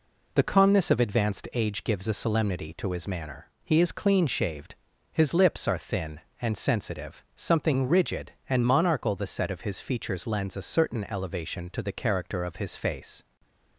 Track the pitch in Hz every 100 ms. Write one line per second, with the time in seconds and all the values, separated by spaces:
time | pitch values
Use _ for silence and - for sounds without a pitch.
0 | _ _ _ - - 196 196 202 - 120
1 | 113 107 104 98 - 123 110 101 - 98
2 | 98 107 120 110 107 90 80 - 98 87
3 | 101 90 78 78 - _ _ 160 175 -
4 | 202 196 165 - 92 76 - - _ _
5 | _ - 156 170 185 - - 92 - 101
6 | 78 78 _ _ 120 107 - 113 - 78
7 | 76 - _ - - 165 - 131 127 180
8 | - 82 76 _ - 127 120 139 185 156
9 | 113 95 101 - 90 92 110 95 - 123
10 | - 92 - 104 98 101 - - 160 113
11 | 101 98 92 90 80 - 87 - 101 -
12 | 117 95 - 92 87 - 101 - 98 71
13 | - - _ _ _ _ _